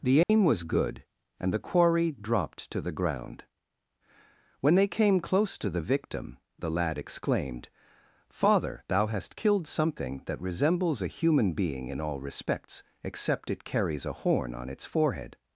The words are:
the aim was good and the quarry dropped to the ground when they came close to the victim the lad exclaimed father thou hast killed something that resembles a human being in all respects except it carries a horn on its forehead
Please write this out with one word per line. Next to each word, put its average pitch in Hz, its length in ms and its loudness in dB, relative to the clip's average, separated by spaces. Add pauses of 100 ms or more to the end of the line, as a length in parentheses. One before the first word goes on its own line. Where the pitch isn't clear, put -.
the 131 160 4
aim 214 240 4
was 110 200 4
good 78 400 -2 (360)
and 92 140 0
the 107 60 0
quarry 170 520 2
dropped 107 600 -2
to 95 100 -2
the 82 100 -2
ground 69 520 -2 (1160)
when 151 140 4
they 196 140 4
came 202 320 4
close 202 400 0
to 101 100 -2
the 82 120 0
victim 67 580 -4 (180)
the 82 140 -4
lad 82 260 0
exclaimed 71 720 -4 (580)
father 107 600 0
thou 98 180 4
hast 107 300 -4
killed 208 320 2
something - 580 -2
that 76 160 -4
resembles 135 600 0
a 85 100 -4
human 139 400 2
being 71 360 -2
in 67 120 -4
all 76 180 -4
respects - 640 -6 (220)
except - 480 -4
it 98 120 -4
carries 87 400 0
a 73 100 -4
horn 76 420 0
on 62 140 -8
its - 160 -10
forehead 113 520 -2 (180)